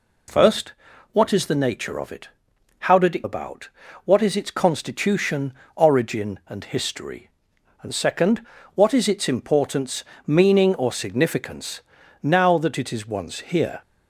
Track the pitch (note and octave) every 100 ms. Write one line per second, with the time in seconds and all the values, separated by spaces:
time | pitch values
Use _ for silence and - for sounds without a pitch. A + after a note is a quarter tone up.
0 | _ _ - D3 G3 - - - - -
1 | _ G#3 A3 G3 - C#3+ C3 F#2+ - C#2+
2 | C#2 - - _ _ _ _ _ - F#3
3 | F3+ - G#2 E2+ C2 - - _ - -
4 | - G3+ G#3+ G3 - - F#3 D3+ - B2
5 | G3+ G3+ - D3 C#3 - - - D#3+ C3+
6 | A2+ A2 G#2 F#2+ _ G#2 - B2+ - -
7 | C#2+ B1 _ _ _ _ _ _ A2+ -
8 | D3+ - F3 A3+ - - - - G#3 C4
9 | G3 F#3+ - B2 - D3 C3 C#3+ C3 -
10 | - - - D3+ G3 G3 F#3+ F#3+ B2+ -
11 | G#2 A2 D#3+ - - C#2+ - - _ _
12 | - _ C#3+ F3+ F3+ E3+ D#3 C3+ B2+ A#2
13 | G#2 G2 E2 - - E3+ B2 - _ _